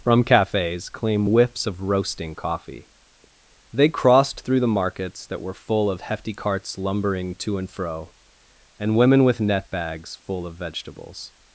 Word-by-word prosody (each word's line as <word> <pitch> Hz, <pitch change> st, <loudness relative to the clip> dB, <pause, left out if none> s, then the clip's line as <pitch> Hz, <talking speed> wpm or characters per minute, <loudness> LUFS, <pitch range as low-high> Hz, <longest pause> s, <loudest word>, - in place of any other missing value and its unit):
From 120 Hz, 0 st, +5 dB
cafes 95 Hz, -8 st, +2 dB
claim 105 Hz, -2 st, -1 dB
whiffs 120 Hz, +3 st, +3 dB
of 95 Hz, -3 st, -5 dB
roasting 95 Hz, -5 st, -2 dB
coffee. -, -, -7 dB, 0.9 s
They 145 Hz, +5 st, +6 dB
crossed 135 Hz, -1 st, +4 dB
through 130 Hz, 0 st, +2 dB
the 125 Hz, -, +1 dB
markets 95 Hz, -3 st, -2 dB
that -, -, -8 dB
were 95 Hz, +1 st, -8 dB
full 105 Hz, -2 st, 0 dB
of 95 Hz, -2 st, -5 dB
hefty 110 Hz, 0 st, -6 dB
carts 100 Hz, -2 st, -4 dB
lumbering 95 Hz, -2 st, -2 dB
to 100 Hz, +2 st, -4 dB
and 95 Hz, 0 st, -6 dB
fro, 85 Hz, -4 st, -8 dB, 0.7 s
and 110 Hz, +2 st, 0 dB
women 135 Hz, +2 st, +7 dB
with 125 Hz, -2 st, +3 dB
net 100 Hz, -2 st, -1 dB
bags 80 Hz, -3 st, -7 dB
full 90 Hz, -2 st, -6 dB
of 85 Hz, -1 st, -11 dB
vegetables. 85 Hz, -3 st, -10 dB
100 Hz, 155 wpm, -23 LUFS, 90-115 Hz, 0.9 s, women